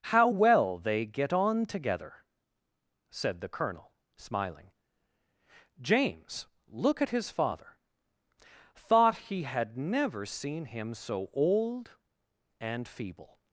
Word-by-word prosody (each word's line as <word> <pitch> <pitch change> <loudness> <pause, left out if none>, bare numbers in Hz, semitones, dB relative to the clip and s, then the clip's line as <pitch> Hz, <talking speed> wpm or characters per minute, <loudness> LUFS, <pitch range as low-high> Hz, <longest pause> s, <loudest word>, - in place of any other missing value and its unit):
"How 230 +1 +7
well 215 - +6
they 110 +5 -1
get 140 +8 -3
on 215 +5 +2
together," 200 -2 -5 0.9
said 85 - -3
the - - -8
Colonel, - - -6 0.2
smiling. 95 -7 -6 1.1
James 220 - +1 0.2
look 290 +1 0
at 285 - +1
his 240 -3 -2
father, - - -3 1.0
thought 225 0 +6
he 195 -4 -4
had 120 -5 -4
never 200 - -1
seen 145 +9 -6
him 115 -1 -8
so 95 -2 -6
old 225 - +1 0.7
and 115 +2 -5
feeble. 95 -9 -12
150 Hz, 110 wpm, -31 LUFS, -, 1.1 s, How